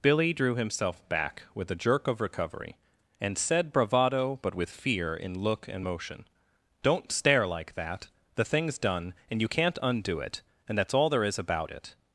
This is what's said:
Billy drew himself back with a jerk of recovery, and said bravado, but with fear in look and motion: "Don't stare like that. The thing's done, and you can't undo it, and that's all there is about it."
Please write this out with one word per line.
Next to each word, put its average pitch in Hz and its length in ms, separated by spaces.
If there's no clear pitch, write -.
Billy 160 320
drew 127 220
himself 110 540
back 78 340
with 95 160
a 92 40
jerk 117 340
of 113 140
recovery, - 560
and 101 180
said 165 360
bravado, 131 680
but 90 140
with 87 160
fear 87 440
in 90 240
look 107 280
and 95 180
motion: - 460
"Don't - 280
stare 135 360
like 82 280
that. 85 340
The 113 100
thing's 156 340
done, 90 360
and 110 100
you 113 80
can't 165 340
undo 104 380
it, - 220
and 107 100
that's 98 160
all 147 160
there 123 140
is 101 140
about 82 340
it." - 240